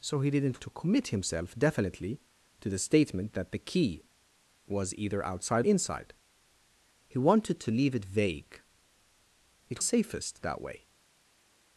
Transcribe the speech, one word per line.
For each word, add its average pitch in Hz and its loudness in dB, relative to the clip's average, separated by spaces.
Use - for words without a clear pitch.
So - -2
he 139 2
didn't 139 0
to - -10
commit 214 0
himself 87 -2
definitely 113 0
to - -4
the 98 -2
statement 107 2
that 92 -6
the 104 -6
key 113 -2
was 98 -2
either 101 -4
outside 92 0
inside. 180 0
He 127 -4
wanted 180 4
to 120 -4
leave 127 2
it 107 -2
vague. 95 -2
It - -8
safest - -2
that 80 -6
way." - -14